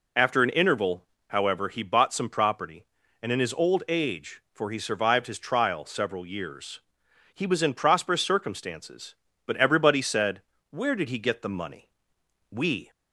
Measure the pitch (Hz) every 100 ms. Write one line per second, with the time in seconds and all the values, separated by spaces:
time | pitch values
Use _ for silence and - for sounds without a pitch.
0 | _ 123 123 135 123 156 185 127 95 90
1 | _ _ _ 104 101 92 98 117 98 117
2 | 127 - 120 - 107 107 78 82 _ _
3 | _ _ 113 127 123 127 170 185 - 170
4 | 143 82 - - _ - 104 110 - 101
5 | 113 123 - 104 - 123 110 90 - -
6 | 101 92 90 101 85 69 - - _ _
7 | _ _ _ - 190 175 160 127 151 175
8 | - 175 - 196 - 92 92 80 - 60
9 | - _ _ _ - 127 131 160 151 143
10 | 123 110 104 95 _ _ _ 147 277 240
11 | 131 123 117 113 104 95 82 65 _ _
12 | _ _ _ _ _ 104 170 104 - _
13 | _